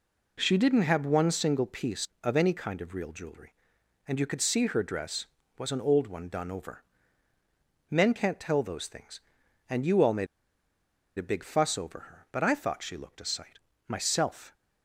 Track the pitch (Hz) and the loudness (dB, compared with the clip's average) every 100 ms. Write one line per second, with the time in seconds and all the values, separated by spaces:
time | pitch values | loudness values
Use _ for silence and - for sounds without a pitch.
0 | _ _ _ - - 185 262 254 156 160 | _ _ _ -4 2 4 4 4 4 2
1 | 143 151 165 165 160 139 123 - 131 92 | 4 4 4 2 0 2 0 -2 -4 -4
2 | - _ 120 131 180 175 - 92 87 92 | -8 _ 0 2 2 0 -6 -6 -6 -8
3 | 78 - 82 76 - _ _ _ _ _ | -8 -10 -14 -14 -20 _ _ _ _ _
4 | - 139 139 143 - - 247 120 101 85 | -6 -2 -2 -2 0 2 2 0 -2 -6
5 | 76 - - _ _ - 131 131 123 143 | -6 -8 -10 _ _ -10 -6 -2 4 4
6 | 117 87 87 90 87 92 - - _ _ | 2 -8 -6 -6 -6 -8 -10 -16 _ _
7 | _ _ _ _ _ _ _ _ _ 151 | _ _ _ _ _ _ _ _ _ 4
8 | 214 233 196 160 - 147 104 80 - - | 4 4 -2 -2 0 0 0 -8 -10 -14
9 | - - _ _ _ _ _ 127 143 196 | -18 -20 _ _ _ _ _ -2 2 6
10 | 131 107 98 _ _ _ _ _ _ _ | 6 4 -4 _ _ _ _ _ _ _
11 | _ - 92 95 - 156 156 - 82 - | _ -10 -4 -4 0 0 2 -2 -8 -12
12 | - - _ 131 185 285 104 - - 82 | -18 -20 _ -2 0 0 -2 -4 -8 -12
13 | 69 - - - - - _ _ - 110 | -14 -10 -8 -8 -10 -20 _ _ -10 -4
14 | - - 151 - - _ _ _ | -2 0 0 -2 -20 _ _ _